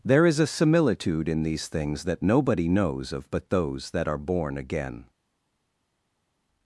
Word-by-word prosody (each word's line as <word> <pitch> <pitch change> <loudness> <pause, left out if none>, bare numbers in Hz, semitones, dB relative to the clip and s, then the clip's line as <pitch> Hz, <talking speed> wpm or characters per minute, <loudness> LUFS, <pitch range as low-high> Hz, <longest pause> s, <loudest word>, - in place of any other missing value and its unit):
There 140 +6 +6
is 165 -2 +4
a 160 - +5
similitude 145 - +2
in 80 -1 -1
these 80 -1 -3
things 75 -3 -5
that - - -3
nobody 85 -1 +3
knows 85 -9 0
of 70 0 -9
but - - -6
those 70 -7 -2
that - - -3
are 75 -1 -1
born 75 -2 -3
again. 65 -2 -7
80 Hz, 155 wpm, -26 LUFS, 70-100 Hz, -, There